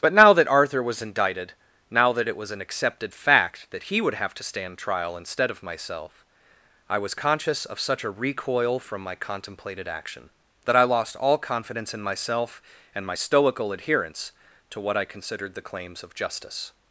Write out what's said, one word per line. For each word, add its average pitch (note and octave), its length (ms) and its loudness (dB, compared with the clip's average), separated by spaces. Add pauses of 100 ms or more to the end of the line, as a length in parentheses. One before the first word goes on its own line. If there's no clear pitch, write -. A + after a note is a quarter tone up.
But D#3+ 120 4
now G#3 200 12
that E3 140 6
Arthur C#3 340 4
was A#2 220 -2
indicted F#2+ 500 -2 (400)
now A#2+ 200 6
that A#2 140 0
it A2+ 100 -4
was G#2 140 -8
an G2+ 100 -8
accepted - 520 -4
fact - 600 2
that F2+ 140 -10
he G3+ 140 -4
would D#3+ 140 0
have G2+ 220 -6
to - 80 -12
stand F#2 340 -8
trial F2 400 -4
instead A#2 320 -2
of G#2 140 -8
myself, E2 600 -10 (640)
I G#2 120 -2
was G2+ 160 -4
conscious D3+ 500 -2
of - 140 -10
such - 240 -2
a A2 80 -4
recoil B2 680 -2
from G2+ 220 -10
my F#2 140 -8
contemplated G2 720 -10
action D#2 420 -12 (360)
that B2 120 4
I B2 60 8
lost A#2+ 340 2
all C#3+ 220 2
confidence A2+ 560 -6
in G#2+ 80 -8
myself A#2 580 -2 (320)
and G2 140 -6
my F2+ 80 -4
stoical B2+ 580 2
adherence G2 600 -2 (380)
to G#2+ 100 -10
what G2+ 160 0
I G2 80 0
considered G2 500 -10
the G2 120 -12
claims F2+ 360 -12
of F2 100 -20
justice. - 600 -8 (180)